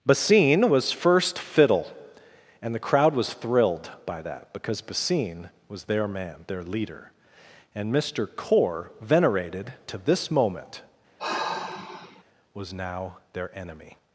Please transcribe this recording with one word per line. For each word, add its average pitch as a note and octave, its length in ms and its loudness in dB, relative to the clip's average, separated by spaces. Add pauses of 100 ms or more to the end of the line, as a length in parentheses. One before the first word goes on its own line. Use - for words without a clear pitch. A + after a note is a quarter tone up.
Basine F3 600 6
was C3+ 240 2
first - 460 2
fiddle A2+ 540 4 (680)
and A#2 140 -8
the A#2 60 -6
crowd D3+ 360 4
was A#2 180 -2
thrilled A2+ 580 0 (140)
by E2 160 -8
that. D2 300 -12
Because - 300 -6
Basine F2+ 680 -4 (180)
was G2+ 160 -12
their G#2+ 240 0
man, F2+ 380 -8
their F#2 160 -6
leader. F2+ 500 -8 (640)
And G#2+ 180 -4
Mister C3+ 340 -2
Core, F2+ 640 0 (100)
venerated A2 760 0 (120)
to - 120 -12
this C#3+ 320 0
moment, G#2+ 520 0 (1700)
was F#2+ 180 -10
now F#2 460 -8 (160)
their F2+ 240 -8
enemy. D#2+ 400 -16 (160)